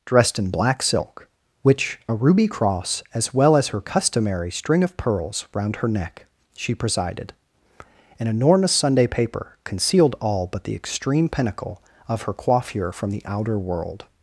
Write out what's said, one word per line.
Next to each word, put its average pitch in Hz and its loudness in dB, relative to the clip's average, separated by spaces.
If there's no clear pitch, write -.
Dressed 120 4
in 98 -2
black 104 0
silk, - -4
which - 2
a 120 -2
ruby 175 4
cross 98 -2
as - -4
well 143 6
as 143 2
her 104 -4
customary 98 -2
string 170 0
of 175 -4
pearls 101 -4
round 107 -4
her 120 -2
neck, 101 -4
she - -6
presided. - -4
An 117 -2
enormous 151 4
Sunday 131 4
paper - -4
concealed 143 2
all 101 0
but - -8
the 107 -4
extreme 147 -2
pinnacle 101 -4
of 117 -4
her - -4
coiffure 110 0
from 101 -6
the 104 -6
outer 107 -4
world. 87 -6